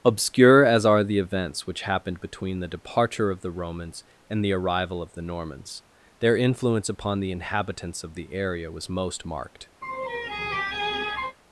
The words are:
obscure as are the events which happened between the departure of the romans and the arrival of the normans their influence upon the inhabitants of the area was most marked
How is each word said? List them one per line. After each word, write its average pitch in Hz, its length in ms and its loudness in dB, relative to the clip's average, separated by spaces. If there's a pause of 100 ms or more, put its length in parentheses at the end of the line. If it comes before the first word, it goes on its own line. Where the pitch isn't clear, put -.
obscure 127 600 8
as 117 180 6
are 104 200 6
the 101 160 2
events 92 480 -2
which 87 160 -8
happened 92 360 -4
between 95 400 -6
the 90 80 -4
departure 107 640 0
of 92 120 -4
the 92 100 -6
romans 85 520 -8 (280)
and 107 120 0
the 101 100 2
arrival 92 460 0
of 82 140 -10
the 85 80 -12
normans 85 640 -10 (380)
their 117 140 6
influence 123 540 2
upon 101 300 -4
the 95 120 -2
inhabitants 90 720 -6
of 80 120 -14
the 80 180 -12
area 87 380 -4
was 80 200 -12
most 92 360 -4
marked 78 440 -10 (1800)